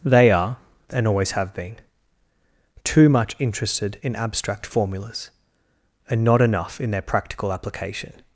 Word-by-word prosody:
They 125 -3 +8
are, 100 +6 +1 0.3
and 125 -3 -1
always 100 -2 +1
have 95 0 -4
been, 90 +6 -10 1.1
too 155 -1 +7
much 120 -7 +2
interested 105 -5 -2
in 125 -4 -4
abstract 105 -2 -4
formulas, 100 0 -4 0.8
and 115 -1 0
not 120 +1 +5
enough 105 -3 0
in 120 -4 -3
their 100 -2 -2
practical - - -3
application. - - -8
110 Hz, 135 wpm, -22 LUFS, 100-120 Hz, 1.1 s, They